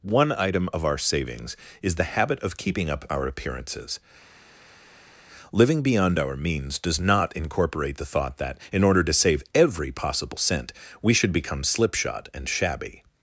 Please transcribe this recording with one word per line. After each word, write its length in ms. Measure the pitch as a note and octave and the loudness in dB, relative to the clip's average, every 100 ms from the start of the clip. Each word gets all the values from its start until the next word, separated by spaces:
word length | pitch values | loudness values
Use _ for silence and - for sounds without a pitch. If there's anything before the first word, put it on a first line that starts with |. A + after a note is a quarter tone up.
One 280 | F#2+ A#2 D3+ | 2 4 4
item 360 | C#3 F#2+ F2+ F2+ | 2 0 0 0
of 100 | E2 | 0
our 140 | D#2 C#2+ | 0 0
savings 580 | - D2 B1 A#1 A#1 - - - | 0 -2 -4 -8 -12 -14 -18 -6
is 100 | F#2+ | -4
the 100 | E2 | -2
habit 380 | E2+ - G#2+ C3+ | -2 0 0 -2
of 160 | G2 - | -4 -4
keeping 320 | G2 F#2 D#2+ | -4 -2 -2
up 160 | D2 - | -4 -4
our 200 | C#2+ C2+ | -4 -4
appearances. 720 | - C#2 B1 B1+ - A#1+ - _ - - - - - - - - - - - - - - | -6 -8 -8 -10 -12 -10 -12 _ -20 -20 -20 -20 -20 -20 -20 -20 -20 -20 -20 -20 -20 -4
Living 320 | F#2+ B2 D#3+ | 4 6 6
beyond 380 | C3+ A2+ F#2 E2 | 2 4 4 2
our 160 | C#2 C2+ | -2 -2
means 420 | E2 D#2 C2+ - | -2 -2 -4 -4
does 220 | F2 D#2+ | -2 0
not 340 | F#2 G2+ E2 | 2 2 2
incorporate 640 | - D#2 - E2 D#2 C#2+ C#2 | -4 -4 -2 -2 0 -4 -4
the 100 | D2+ | -4
thought 300 | D2+ C2+ - | -2 -4 -6
that, 220 | C2+ C2+ - | -8 -8 -4
in 140 | G2 | 4
order 180 | G2 F#2 | 6 6
to 100 | E2 | 4
save 300 | D#2 F#2 D2+ - | 4 4 2 0
every 380 | C#3 E3 F2 C#2 | 4 4 2 -8
possible 480 | C2 D2 C#2+ C2 - | -6 -4 -4 -6 -2
cent, 340 | - E2 B1 - - - | 0 0 -4 -16 -20 -2
we 140 | A2 | 2
should 180 | A#2+ G#2+ | 4 2
become 320 | E2+ - C#2 | 0 -2 -4
slipshod 640 | C2+ - A2+ - - A1 - | -2 2 2 0 -6 -8 -12
and 120 | C#2 C2+ | -10 -6
shabby. 580 | - F2 C2+ - - _ _ | -2 -2 -4 -10 -14 _ _